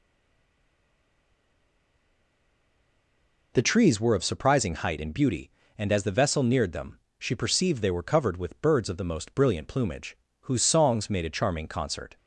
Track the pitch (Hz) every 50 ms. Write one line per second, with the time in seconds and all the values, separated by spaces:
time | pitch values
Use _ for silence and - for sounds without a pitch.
0 | _ _ _ _ _ _ _ _ _ _ _ _ _ _ _ _ _ _ _ _
1 | _ _ _ _ _ _ _ _ _ _ _ _ _ _ _ _ _ _ _ _
2 | _ _ _ _ _ _ _ _ _ _ _ _ _ _ _ _ _ _ _ _
3 | _ _ _ _ _ _ _ _ _ _ _ 135 120 - - 220 240 175 117 101
4 | 113 117 110 92 - - - - - 131 147 139 110 95 80 - - 92 80 73
5 | 76 78 78 127 147 127 95 67 65 _ _ _ _ _ _ - 104 101 104 104
6 | 98 107 92 113 139 143 - 151 131 117 123 131 113 87 80 - 67 - - _
7 | _ _ _ _ - - 127 - 123 107 - - 190 185 160 117 101 98 90 87
8 | 85 - 147 160 139 107 80 80 90 87 - _ - 151 160 127 101 - 90 85
9 | 95 85 82 78 - - _ 131 139 135 98 78 73 - - 135 120 87 69 65
10 | - - - _ _ _ _ _ _ - 131 113 - - - 165 156 135 117 110
11 | - - 104 90 82 80 - - - 101 85 80 78 76 - 87 76 69 - -
12 | - - - _ _